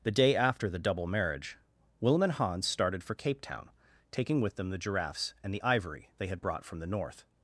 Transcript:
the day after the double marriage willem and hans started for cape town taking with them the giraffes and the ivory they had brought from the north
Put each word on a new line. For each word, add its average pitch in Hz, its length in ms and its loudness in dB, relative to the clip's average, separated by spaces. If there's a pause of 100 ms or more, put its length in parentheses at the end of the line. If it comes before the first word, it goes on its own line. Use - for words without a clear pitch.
the 113 80 2
day 131 240 6
after 123 320 2
the 90 120 -2
double 87 260 0
marriage 87 540 -2 (400)
willem 147 240 4
and 190 80 2
hans 95 360 0
started 92 360 0
for - 100 -6
cape 139 260 -2
town - 300 -10 (400)
taking 135 320 0
with 104 140 0
them 92 160 -4
the 95 80 -4
giraffes 92 640 -4
and 98 100 -4
the 104 80 -4
ivory 98 560 0
they 95 120 -4
had 90 120 -6
brought 85 240 -2
from 85 160 -10
the 82 60 -6
north 90 400 -6 (180)